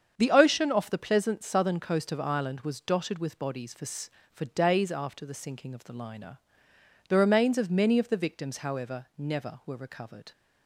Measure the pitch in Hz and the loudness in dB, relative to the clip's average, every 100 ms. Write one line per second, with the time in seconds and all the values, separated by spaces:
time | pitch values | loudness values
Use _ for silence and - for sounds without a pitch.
0 | _ - 247 240 302 - 302 220 - - | _ 0 6 8 8 4 0 0 0 -6
1 | - 214 214 214 - 190 185 175 - 165 | 2 2 2 -6 0 0 2 -2 -2 -2
2 | - 147 143 147 135 135 151 135 - 180 | -2 -6 -2 -2 -2 -6 -8 -8 -2 -2
3 | - 180 165 - 139 127 120 - 139 - | -2 -6 -6 -4 -6 -6 -10 -10 -10 -10
4 | - _ _ - 143 - 170 185 196 151 | -12 _ _ -10 -6 2 4 4 0 -4
5 | 139 - 143 139 - 131 131 123 - 120 | -6 -8 -12 -10 -10 -10 -10 -12 -12 -10
6 | 117 110 95 - _ _ _ _ _ _ | -10 -12 -14 -18 _ _ _ _ _ _
7 | _ 190 196 214 247 247 190 180 214 240 | _ 4 6 6 4 2 2 2 4 4
8 | 226 214 170 - 139 - 143 135 123 127 | 2 -2 -2 -4 -8 -6 -6 -6 -6 -10
9 | 123 - 147 147 120 123 - 127 131 - | -12 -8 -4 -4 -6 -12 -12 -12 -12 -12
10 | 113 107 - _ _ _ | -14 -14 -20 _ _ _